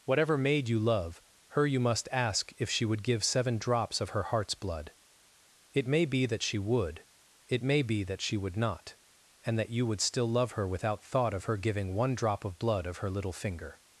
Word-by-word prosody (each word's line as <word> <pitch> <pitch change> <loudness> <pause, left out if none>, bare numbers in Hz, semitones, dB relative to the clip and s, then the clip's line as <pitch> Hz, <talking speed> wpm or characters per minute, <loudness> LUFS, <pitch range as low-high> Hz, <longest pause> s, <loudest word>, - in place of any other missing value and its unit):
"Whatever 155 +4 +4
maid 140 -1 +2
you 115 -1 +2
love, 105 -7 0 0.3
her 145 0 +3
you 135 -2 +2
must 120 -2 +1
ask 120 -6 +1
if - - -3
she - - +2
would 110 -2 -1
give 115 -2 +1
seven 125 +2 +3
drops 115 -1 +1
of - - -3
her - - -1
heart's - - -1
blood. - - -8 0.8
It 140 -2 +1
may 155 +5 +4
be 130 -3 +2
that 115 -4 -3
she - - +1
would. 110 +3 -1 0.4
It 125 -2 0
may 140 +3 +4
be 110 -4 -1
that 95 0 -6
she 110 - 0
would 100 -1 -5
not 110 -6 -3 0.5
and 115 -1 -1
that 110 +1 -1
you 120 +1 +1
would 105 -4 -1
still 120 +2 +2
love 120 0 +2
her 105 -3 -2
without 105 +2 -2
thought 125 -5 +1
of 95 -1 -5
her 115 -1 0
giving 100 -2 -2
one 125 +5 +2
drop 110 -3 -1
of 95 -4 -7
blood 110 -6 0
of 90 0 -7
her 100 - -3
little 95 -1 -4
finger." 85 -4 -8
115 Hz, 220 wpm, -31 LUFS, 100-125 Hz, 0.8 s, Whatever